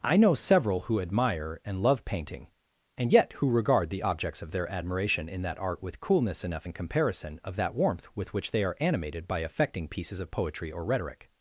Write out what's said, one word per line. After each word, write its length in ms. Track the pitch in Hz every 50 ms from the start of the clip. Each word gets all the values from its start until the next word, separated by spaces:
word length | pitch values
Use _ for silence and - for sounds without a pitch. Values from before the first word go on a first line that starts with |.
| -
I 140 | 120 156
know 160 | 196 226 202 160
several 480 | - - - 196 180 123 107 95 92
who 180 | - - 113 101
admire 640 | 92 85 95 113 127 120 92 78 78 80 80 - _
and 200 | 104 98 95 98
love 220 | 127 139 123 -
painting, 420 | - 113 87 78 - - 65 - - _ _ _ _ _ _ _ _ _
and 160 | - 123 120
yet 220 | 175 240 - - -
who 160 | - 147 135
regard 400 | 117 117 107 123 131 107 87 80
the 140 | 98 95 -
objects 380 | 98 87 76 - 82 - -
of 120 | 85 80 85
their 160 | 92 87 -
admiration 560 | 95 90 82 90 90 92 98 107 - - 80
in 140 | 82 82 92
that 180 | 92 87 - -
art 240 | 95 92 85 - -
with 160 | 92 - -
coolness 460 | - - 196 170 123 101 85 - -
enough 240 | 90 82 78 -
in 60 | 90
comparison 680 | - - 90 82 - 151 160 120 95 - - 78 76 76
of 140 | - - 90
that 180 | 104 95 87 -
warmth 320 | 120 180 160 101 80 - - _
with 200 | 107 95 - -
which 160 | 101 - -
they 120 | - 110
are 140 | 98 92 87 -
animated 480 | 147 180 165 92 80 76 73 85 82
by 120 | - 95 85
affecting 500 | 82 76 - - 151 - - 92 80 76
pieces 320 | - - 87 - 98 90
of 100 | 90 -
poetry 400 | - - 92 78 - - 85 80
or 140 | 76 85 82
rhetoric. 460 | 95 131 117 87 69 - _ - _ _ _